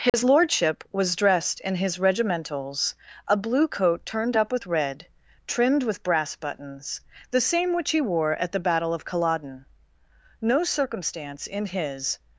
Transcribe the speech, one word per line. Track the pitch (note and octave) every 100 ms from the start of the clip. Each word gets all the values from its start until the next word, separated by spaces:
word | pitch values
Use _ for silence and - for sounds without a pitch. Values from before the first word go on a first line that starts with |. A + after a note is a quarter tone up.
His | B3 A#3+
lordship | B3 C#4+ E4+ - D#3+ E3 -
was | F#3+ F#3 F3
dressed | G3+ F#3 - -
in | F#3+ F3+
his | F#3+ F3+
regimentals, | F#3+ F#3+ A3 E3+ D#3+ C#3+ C3+ C#3 - - - - -
(a | G3+
blue | A3 B3+ D#4
coat | - F#3 E3+ -
turned | A3 A#3 A#3+
up | G#3+
with | B3 F#3
red, | E3 C#3+ C#3 - _ _ _ -
trimmed | - B3 D4
with | B3 G3
brass | F3+ E3 D3+ -
buttons,) | D3 - C#3+ C#3 - - - - -
the | B3+
same | B3 E4+ F4+ F4
which | F4
he | D#4+
wore | B3 E3 D#3
at | D#3 F3+
the | F#3+
battle | F3 E3 E3
of | E3
Culloden. | - F3 E3 D#3+ C#3+ C3 C3 _ _ _ _ _ _ _
No | A3 C4+
circumstance | F4 - C4+ G3+ - E3 C#3+ C#3+ -
in | G3+ G3+
his | F#3 D3+ C3+ C3 - _